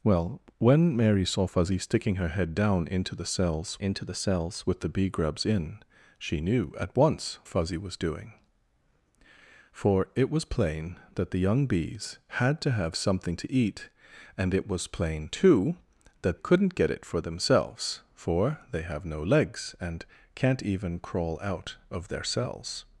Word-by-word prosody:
Well, 90 -5 +2 0.2
when 150 +9 +7
Mary 105 -5 +5
saw 95 +1 +2
Fuzzy 95 0 +1
sticking 110 +2 0
her 90 -2 -1
head 85 -2 -2
down 100 -6 +2
into 90 +3 -2
the 85 - -8
cells 85 -3 -1
into 100 0 -3
the 90 - -8
cells 90 -4 -2
with 90 - 0
the 90 - -2
bee 95 +4 0
grubs 80 -2 -1
in, 105 -2 -1 0.4
she 75 - -3
knew 110 +3 +1
at - - -6
once - - +3
Fuzzy 85 +1 -1
was 90 +1 -8
doing. 95 +6 -5 1.4
For 95 -2 +2
it 130 +2 +3
was 155 +1 0
plain 80 - -3 0.2
that - - -2
the - - -2
young 105 +10 +3
bees 90 -10 -3
had 140 +6 +1
to 150 - +1
have 95 -9 -1
something 95 -4 0
to - - -8
eat 125 -7 0 0.5
and 95 -1 0
it 95 - +1
was 90 -1 -2
plain, 80 -3 -4
too, 180 -3 +5 0.5
that - - 0
couldn't 180 0 +3
get - - +3
it - - -5
for - - -2
themselves, 85 0 +1
for 130 - 0
they 85 - -3
have 80 -3 -7
no 75 -2 -6
legs, - - +2
and 85 -2 -7 0.3
can't 130 0 +1
even 95 -4 -3
crawl 85 -3 -4
out 95 -4 -6
of - - -7
their - - -6
cells. - - -3
95 Hz, 170 wpm, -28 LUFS, 85-110 Hz, 1.4 s, when